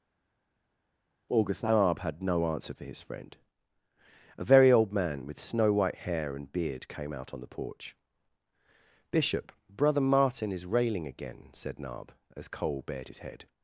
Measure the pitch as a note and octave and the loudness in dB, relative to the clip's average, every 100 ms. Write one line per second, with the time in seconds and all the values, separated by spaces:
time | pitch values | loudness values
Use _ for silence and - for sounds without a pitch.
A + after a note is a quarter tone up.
0 | _ _ _ _ _ _ _ _ _ _ | _ _ _ _ _ _ _ _ _ _
1 | _ _ _ A#2 G2 F#2+ A2+ A2 F#2+ E2 | _ _ _ 2 2 -2 0 2 2 0
2 | F2+ D#2 F#2 F2 E2 D2 - C#2 C2+ - | -6 -4 -2 0 0 -4 -8 -12 -12 -12
3 | - G#1 - - _ _ _ _ _ _ | -12 -14 -14 -20 _ _ _ _ _ _
4 | _ - - - F#2+ C3+ C3 A#2+ G#2+ G2+ | _ -20 -20 -10 6 8 10 8 4 0
5 | F2 C#2 C2+ D2 - A#2 G#2+ G#2 F#2 - | 0 -2 -8 -10 -4 2 4 4 2 -2
6 | F#2+ E2 D2+ C#2 C#2+ F2 D#2+ C2 - - | -4 -2 -2 -6 -6 -4 -2 -4 -10 -8
7 | D2 C#2+ - C2 B1+ - B1+ - - _ | -8 -8 -8 -10 -10 -8 -8 -8 -16 _
8 | _ _ _ _ _ _ _ _ _ _ | _ _ _ _ _ _ _ _ _ _
9 | _ D#3+ D3 D2 - _ _ G2+ D3 C#3+ | _ 0 0 -2 -6 _ _ 0 2 4
10 | C3+ C3+ C3+ B2+ G#2+ F#2 F2+ A#2 A#2+ G2 | 4 4 4 0 -4 -4 0 0 2 0
11 | D2+ - C2+ A1+ - - - - C2+ A1+ | -4 -8 -10 -10 -14 -10 -8 -6 -8 -8
12 | G1+ _ _ - - - E2 C#2 - C#2 | -12 _ _ -14 -12 -6 -4 -4 -6 -10
13 | B1+ - C#2 - - _ | -10 -12 -14 -14 -20 _